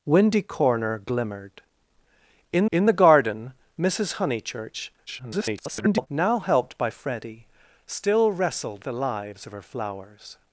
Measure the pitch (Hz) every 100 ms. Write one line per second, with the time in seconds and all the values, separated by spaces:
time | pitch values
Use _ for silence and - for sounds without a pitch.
0 | - 165 214 208 - - 139 117 110 110
1 | 101 120 110 101 98 - _ _ _ _
2 | _ _ _ _ _ 175 214 170 208 190
3 | 175 151 113 107 120 - _ - 180 -
4 | 208 - 180 117 - 117 113 - - _
5 | - - 127 175 156 104 - - 208 190
6 | - 143 190 233 175 143 - - 117 -
7 | 139 117 117 113 - _ _ _ - -
8 | 202 214 220 180 180 - 123 101 131 120
9 | 135 107 104 101 107 101 95 127 104 98
10 | 98 104 - - _